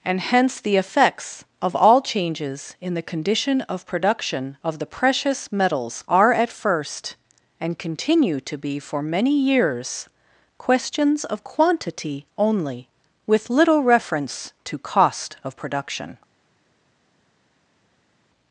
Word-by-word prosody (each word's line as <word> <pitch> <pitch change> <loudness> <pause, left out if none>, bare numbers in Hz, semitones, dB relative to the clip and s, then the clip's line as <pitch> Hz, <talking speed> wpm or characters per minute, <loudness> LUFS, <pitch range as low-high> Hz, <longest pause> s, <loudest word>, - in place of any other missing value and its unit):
And 185 0 -1
hence 250 +6 +2
the 205 -2 +1
effects 195 +8 +1 0.2
of 185 - -2
all 225 +7 +8
changes 155 - -4
in 180 -1 -5
the 170 - -3
condition 215 - 0
of 185 -6 -8
production 175 -8 -2
of 160 -1 -4
the 155 - -5
precious 265 - 0
metals 155 - -1
are 200 +7 +6
at 230 0 +1
first, 170 -12 -3 0.4
and 165 0 -4
continue 170 - +1
to 150 - -8
be 145 0 -6
for 145 0 -6
many 210 - +1
years, 245 - 0 0.5
questions 290 +4 +1
of 210 -1 -7
quantity 170 - -1
only, 165 - -1 0.4
with 215 +2 +2
little 310 +3 +5
reference 175 - +1
to - - -7
cost - - +1
of - - -9
production. 140 0 -7
190 Hz, 120 wpm, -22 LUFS, 155-255 Hz, 0.5 s, all